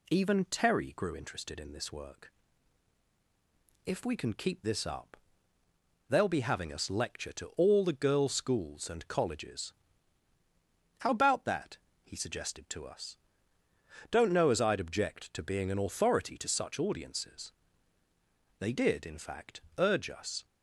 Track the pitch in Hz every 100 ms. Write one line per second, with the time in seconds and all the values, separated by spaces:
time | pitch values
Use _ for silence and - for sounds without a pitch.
0 | - 175 190 202 180 - - 147 67 -
1 | 90 76 73 - - - 73 71 - 76
2 | 69 69 - _ _ _ _ _ _ _
3 | _ _ _ _ _ _ _ _ - 185
4 | 240 247 113 98 - - 107 107 82 67
5 | - - _ _ _ _ _ _ _ _
6 | _ 147 208 165 117 95 82 73 - 98
7 | 120 - - - 85 - 185 202 180 139
8 | 139 143 139 - - 123 76 73 - 85
9 | - - 101 76 - - - _ _ _
10 | _ _ _ _ _ _ _ _ _ _
11 | 233 226 277 262 - 85 - - _ _
12 | _ - 80 80 78 - 78 82 65 -
13 | - - _ _ _ _ _ _ _ -
14 | - 226 226 175 160 110 110 104 85 87
15 | 90 - - - 80 98 92 98 98 -
16 | 226 151 - - - - 92 - 190 143
17 | 65 - - - - _ _ _ _ _
18 | _ _ _ _ _ _ 101 139 262 85
19 | 80 78 - 73 - - - - 190 180
20 | - - - - - _